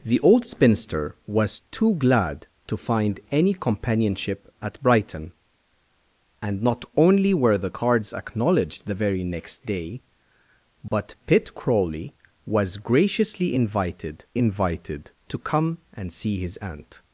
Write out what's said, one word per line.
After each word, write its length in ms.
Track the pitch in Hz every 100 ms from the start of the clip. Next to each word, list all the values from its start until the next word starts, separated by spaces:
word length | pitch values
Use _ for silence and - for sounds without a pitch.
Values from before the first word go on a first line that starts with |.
The 160 | 110 120
old 240 | 151 240
spinster 680 | - - 127 104 - 80 76 - -
was 340 | 104 107 - _
too 240 | - 220
glad 520 | 175 127 123 85 73 - _ -
to 80 |
find 440 | 104 - 113 107 95 _
any 220 | 143 185
companionship 960 | 185 127 104 - 113 110 95 - 98 - _
at 200 | 107 -
Brighton, 520 | 131 117 - 80 82 _ _ _ _ _ _ _ _ _ _ _
and 220 | 104 98
not 220 | 120 117 - -
only 360 | 170 196 196
were 240 | 185 123 101
the 120 | 92
cards 460 | - 123 120 104
acknowledged 720 | - - 110 131 175 85 -
the 100 | -
very 300 | 98 104 95
next 400 | 90 85 - -
day, 360 | 113 95 82 123 _ _ _ _ _ _ _ _
but 300 | - 107 - - -
Pitt 260 | 202 -
Crawley 600 | - - 110 87 78 135 _ _ _
was 320 | - 107 98 101
graciously 760 | - 127 202 - 214 - 180
invited 720 | 131 113 104 90 - 80 80 - -
invited 760 | 113 98 92 82 - 76 - _ _
to 100 | 123
come 400 | - 156 160 165 _
and 200 | - 92
see 260 | - 107 98
his 180 | 90 -
aunt. 440 | 98 76 - - _